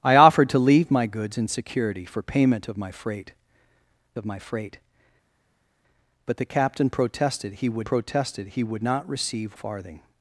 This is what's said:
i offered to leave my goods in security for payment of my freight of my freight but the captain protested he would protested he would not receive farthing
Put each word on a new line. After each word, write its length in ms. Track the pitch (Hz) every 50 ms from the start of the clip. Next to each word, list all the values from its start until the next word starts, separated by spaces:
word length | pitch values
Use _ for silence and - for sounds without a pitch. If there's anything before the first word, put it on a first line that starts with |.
| -
i 120 | 131 131
offered 340 | 139 156 160 - - 143 120
to 100 | - 135
leave 300 | 127 135 143 156 170 -
my 160 | 139 127 117
goods 320 | 107 101 110 107 104 -
in 100 | 123 110
security 580 | 107 - - 117 - - 131 117 107 98 92 90
for 180 | - - 110 -
payment 440 | - - 139 135 131 120 104 -
of 100 | - -
my 140 | 101 101 92
freight 420 | 92 - - 113 104 101 - - _ _ _ _ _ _ _ _ _ _ _ _ _ _ _ _ _
of 100 | 120 104
my 140 | 107 101 101
freight 400 | - - - 113 107 101 - - _ _ _ _ _ _ _ _ _ _ _ _ _ _ _ _ _ _ _ _ _ _ _ _ _ _ _ _ _
but 120 | - 117
the 80 | - 131
captain 440 | _ - 143 135 131 - - 147 127
protested 640 | - - 127 113 - - 147 143 - - - 101 98
he 120 | - 135
would 220 | 120 110 113
protested 680 | 110 - 131 120 113 - - 143 135 - - - 98 98
he 120 | - 127
would 220 | 120 107 113 107 110
not 260 | 120 131 139 143 -
receive 480 | 139 131 - - - 110 107 107 -
farthing 460 | - - 110 104 98 87 87 78 80 _ _ _ _